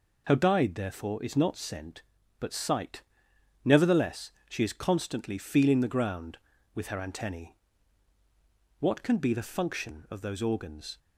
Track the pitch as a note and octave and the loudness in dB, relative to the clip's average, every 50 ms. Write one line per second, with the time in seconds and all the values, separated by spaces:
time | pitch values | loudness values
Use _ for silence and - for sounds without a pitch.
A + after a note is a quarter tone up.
0 | _ _ _ _ _ - C#3+ C3+ - F#3 G3 F#3+ C#3 G2+ F2 G#2+ G2 F#2+ - - | _ _ _ _ _ 2 2 4 6 4 6 4 2 2 0 -4 -6 -6 -6 -6
1 | - G2+ G#2 A2 - A2+ - C3+ D#3+ F#3+ - - - - - D#2 D2+ E2 - - | -6 -6 -6 -4 -6 -2 2 2 2 2 0 -6 -10 -10 -10 -10 -12 -12 -16 -18
2 | _ _ _ _ _ _ _ _ B2 - - - - - D3+ A2+ F2+ - - - | _ _ _ _ _ _ _ _ -8 -8 -6 -8 -2 0 0 0 -2 -6 -12 -20
3 | _ _ _ _ _ _ _ _ _ _ _ _ _ B2 C#3 D3+ E3+ F3 F#3 E3 | _ _ _ _ _ _ _ _ _ _ _ _ _ 6 8 8 8 6 4 4
4 | A#2 E2+ - - - - _ _ _ _ - - A2+ G#2 - _ - - F3+ D#3+ | 2 0 -4 -12 -16 -18 _ _ _ _ -2 -2 -2 -2 -2 _ 0 2 2 2
5 | - - - A#2 - - G2+ G2 - - - C#3+ C#3 C#3 C#3 B2+ B2 A2 B2 B2+ | 0 -4 -6 -8 -6 -6 -8 -8 -8 2 4 4 6 6 6 4 2 2 0 0
6 | A#2+ G#2 F#2 E2+ E2 E2 E2 - _ _ _ _ _ _ _ A2 G2+ - G#2+ F#2+ | -2 -2 -4 -6 -10 -12 -14 -16 _ _ _ _ _ _ _ -8 -6 -6 -6 -6
7 | F#2+ F#2+ F#2 - A#2 G#2 F2 E2 E2+ - _ _ _ _ _ _ _ _ _ _ | -6 -8 -6 -6 -6 -6 -6 -8 -12 -16 _ _ _ _ _ _ _ _ _ _
8 | _ _ _ _ _ _ _ _ _ _ _ _ _ _ _ _ C#3 F3+ A3 - | _ _ _ _ _ _ _ _ _ _ _ _ _ _ _ _ 0 0 0 -2
9 | - - A#3+ F#3+ C3+ B2 A2+ A#2 A2+ - - - F3+ E3 - - - - D#2 D#2+ | 0 0 0 2 2 0 0 0 -4 -6 -4 -2 -2 -2 -4 -6 -8 -10 -12 -16
10 | - _ - G2+ G2+ G#2 G2+ F#2+ A2+ A2+ A2+ G#2 - E2+ D#2 D#2 - - - _ | -12 _ -12 -8 -6 -6 -4 -2 0 0 0 -2 -4 -10 -12 -14 -14 -16 -16 _
11 | _ _ _ | _ _ _